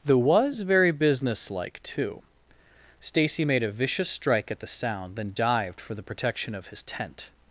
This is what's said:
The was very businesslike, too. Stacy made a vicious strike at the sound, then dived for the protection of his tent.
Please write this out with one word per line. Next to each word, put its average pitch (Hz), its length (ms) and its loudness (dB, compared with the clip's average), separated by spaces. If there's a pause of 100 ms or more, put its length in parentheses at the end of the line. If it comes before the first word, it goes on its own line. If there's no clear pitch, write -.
The 143 140 6
was 214 440 4
very 185 300 4
businesslike, 131 920 0
too. - 380 -4 (800)
Stacy 156 420 0
made 131 220 2
a 104 60 0
vicious 127 380 -2
strike 117 400 0
at 107 120 -6
the 107 60 -8
sound, 98 500 -4
then 104 160 -6
dived 113 480 0
for - 140 -10
the 101 80 -10
protection - 520 -4
of 92 120 -10
his - 160 -8
tent. - 460 -10 (220)